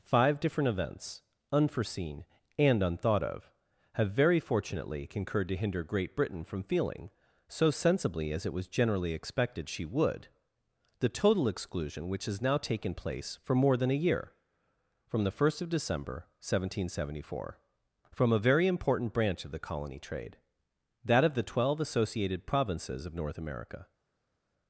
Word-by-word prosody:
Five 135 +4 +5
different 155 -2 +1
events, 95 -7 -4 0.3
unforeseen 105 - 0 0.3
and 130 -9 +6
unthought 85 -2 +2
of, - - -7 0.4
have 110 -4 +1
very 155 - +6
fortunately 100 - -3
concurred 100 -1 -2
to 95 - 0
hinder 95 -3 -2
Great 90 +3 -3
Britain 95 - -1
from 95 +2 -7
feeling, 175 - -2 0.4
so 160 -1 +3
sensibly 135 - +1
as 80 - -4
it - - -2
was 90 0 -5
generally 95 -4 +1
expected 80 - -3
she - - -5
would, - - 0 0.7
the - - +2
total 205 - +4
exclusion 85 -4 -5
which 95 0 -4
has 105 0 -4
now 135 +3 +3
taken 110 -10 -3
place - - -7
for 130 - +1
more 135 +1 +6
than 130 +1 +1
a - - +4
year 165 +3 0 0.7
(from 110 - 0
the 95 - +1
first 150 - +2
of 175 - -3
December 80 - -3
seventeen 95 -1 -2
seventy 75 -3 -6
four) - - -8 0.5
from 125 -2 +3
a 110 - +5
very 135 - +6
important 130 - +1
branch 105 -6 0
of - - -13
the - - -7
colony 75 -2 -7
trade, - - -9 0.7
that 120 +2 +6
of 165 -1 +4
the 120 -3 0
twelve 135 +7 0
associated 110 - -1
provinces 90 - -1
of 85 -2 -10
North 75 -3 -5
America. 75 -7 -9
110 Hz, 160 wpm, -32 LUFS, 90-140 Hz, 0.7 s, and